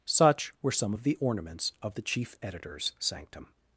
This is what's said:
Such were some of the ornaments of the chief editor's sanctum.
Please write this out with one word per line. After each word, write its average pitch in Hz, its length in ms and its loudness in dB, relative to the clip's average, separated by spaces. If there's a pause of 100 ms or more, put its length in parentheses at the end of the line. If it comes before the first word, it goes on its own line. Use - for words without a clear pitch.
Such - 560 6
were - 100 0
some 104 220 0
of 107 120 -4
the 147 160 2
ornaments 87 520 -2 (100)
of 107 140 -6
the 113 80 -6
chief - 400 -4
editor's 87 580 -8
sanctum. - 480 -6 (280)